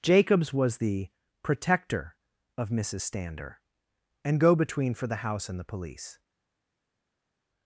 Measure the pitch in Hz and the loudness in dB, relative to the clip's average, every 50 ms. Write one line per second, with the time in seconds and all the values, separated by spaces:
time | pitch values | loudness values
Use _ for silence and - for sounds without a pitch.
0 | - 160 180 196 202 - 208 180 156 - - 135 131 123 110 - 117 107 101 95 | 4 6 6 6 6 6 4 2 4 0 0 0 2 2 0 0 -2 -2 0 -2
1 | 95 - _ _ _ _ _ _ - - 147 - - 180 180 180 - _ - 87 | -4 -8 _ _ _ _ _ _ -2 -2 -2 -2 2 2 2 2 2 _ -6 -6
2 | 71 78 _ _ _ _ _ _ _ _ _ - 120 101 117 113 101 - - 95 | -6 -8 _ _ _ _ _ _ _ _ _ -8 -4 -2 -2 -2 -2 -4 -6 -6
3 | - - - 104 90 85 80 73 71 65 - _ _ _ _ _ _ _ _ _ | -8 -6 -6 -6 -6 -8 -8 -10 -12 -12 -14 _ _ _ _ _ _ _ _ _
4 | _ _ _ _ _ 139 151 147 160 170 175 156 160 - - 151 135 127 117 - | _ _ _ _ _ -2 2 6 6 6 6 6 2 -2 0 -2 -2 -2 -2 -4
5 | 131 113 113 98 117 110 107 101 - - 92 90 82 - 113 95 87 78 62 - | -4 -6 -4 -4 -4 -4 -4 -4 -6 -8 -8 -10 -8 -8 -8 -8 -8 -8 -10 -12
6 | - - - _ _ _ _ _ _ _ _ _ _ _ _ _ _ _ _ _ | -16 -16 -16 _ _ _ _ _ _ _ _ _ _ _ _ _ _ _ _ _
7 | _ _ _ _ _ _ _ _ _ _ _ _ _ | _ _ _ _ _ _ _ _ _ _ _ _ _